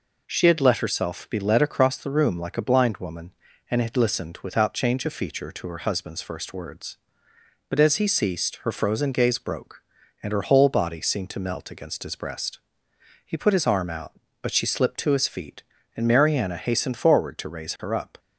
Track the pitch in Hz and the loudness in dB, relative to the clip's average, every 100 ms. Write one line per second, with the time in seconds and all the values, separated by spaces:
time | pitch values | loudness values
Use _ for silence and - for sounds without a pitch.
0 | _ _ _ - 170 156 131 113 113 - | _ _ _ 4 4 6 4 4 -2 -2
1 | 87 - - 107 98 113 147 - 131 - | -4 -4 -6 -2 2 4 2 4 2 2
2 | 139 143 139 87 87 - 107 127 123 101 | -4 0 0 0 -4 -4 2 4 4 0
3 | 90 82 85 _ _ _ _ 120 113 127 | -8 -8 -12 _ _ _ _ -2 0 2
4 | 113 - 82 - 117 - 107 - 123 127 | 2 0 -8 -10 -4 0 0 0 -2 0
5 | 156 - 85 - 76 - 90 85 - 90 | -4 -4 -6 -6 -10 -8 -8 -4 -2 -4
6 | 85 80 - 82 - 92 82 - - - | -6 -12 -10 -10 -8 -10 -10 -12 -16 -18
7 | _ _ _ _ _ _ _ 147 151 - | _ _ _ _ _ _ _ 4 4 4
8 | 208 - 98 90 - - 120 - 104 110 | 0 0 -2 -2 -6 -4 -6 0 0 0
9 | 143 127 123 120 - 80 - - _ _ | 0 2 2 0 -4 -6 -8 -20 _ _
10 | _ _ 107 104 - 135 139 120 85 82 | _ _ -4 -2 4 6 6 4 0 -2
11 | - 104 95 107 92 73 - 80 78 - | -4 -4 -4 -4 -4 -4 -8 -14 -12 -10
12 | 80 - 71 65 - - _ _ _ _ | -10 -8 -8 -6 -8 -10 _ _ _ _
13 | _ _ _ 156 214 196 - 98 87 82 | _ _ _ 0 2 2 2 2 0 -6
14 | 78 _ _ _ 104 - - - 131 - | -10 _ _ _ -4 -2 -2 0 0 0
15 | 151 139 - - 76 - _ _ _ - | 0 0 0 -6 -12 -16 _ _ _ -2
16 | 117 123 151 147 95 90 - 120 127 123 | 4 6 6 2 -2 -2 -2 -2 -2 2
17 | 165 135 76 71 78 82 80 - 98 107 | 4 4 2 -8 -10 -8 -10 -8 -4 -4
18 | - - _ | -6 -18 _